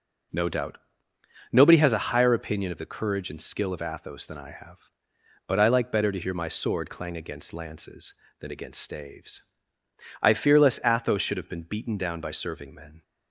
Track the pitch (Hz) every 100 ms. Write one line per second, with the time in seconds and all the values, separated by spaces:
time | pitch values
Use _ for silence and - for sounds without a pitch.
0 | _ _ _ 85 87 80 73 - _ _
1 | _ _ _ - - 120 151 160 151 107
2 | - 123 123 117 - 101 95 85 80 -
3 | 107 98 92 78 - - 98 87 82 80
4 | - 69 - 76 69 73 87 - _ _
5 | _ _ _ _ - 98 107 127 117 107
6 | 104 95 90 90 82 - 123 90 78 -
7 | 87 82 80 73 - 82 80 82 - 78
8 | - - _ _ 73 71 69 - - 80
9 | 71 - - - _ _ _ _ _ _
10 | - - - 110 147 147 147 - 123 117
11 | - 101 - 92 - 85 82 107 120 104
12 | 90 85 78 76 90 78 71 76 76 80
13 | _ _ _